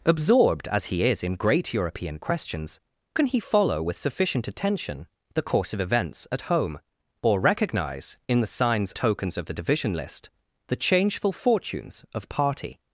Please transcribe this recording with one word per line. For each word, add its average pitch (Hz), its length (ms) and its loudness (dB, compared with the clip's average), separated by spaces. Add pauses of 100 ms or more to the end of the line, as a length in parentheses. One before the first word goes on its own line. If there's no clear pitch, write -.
Absorbed 160 640 4
as - 180 0
he 90 180 0
is 117 180 2
in 90 140 0
great 107 400 0
European 85 420 -4
questions, 80 640 -4 (340)
can 302 140 2
he 247 120 0
follow 160 420 2
with 85 160 -2
sufficient - 520 -2
attention 98 580 -4 (260)
the - 80 0
course - 320 0
of 104 60 -2
events 95 500 -2
at - 220 -4
home, 95 280 0 (440)
or 107 160 4
recognize, 95 800 0 (100)
in 123 140 4
the 107 120 -2
signs 113 420 2
tokens 101 440 0
of 85 80 -6
the 87 80 -8
division 127 400 0
list, - 360 -6 (380)
the - 80 0
changeful 196 560 2
fortunes - 720 0 (100)
of - 140 -6
party? - 540 -2 (140)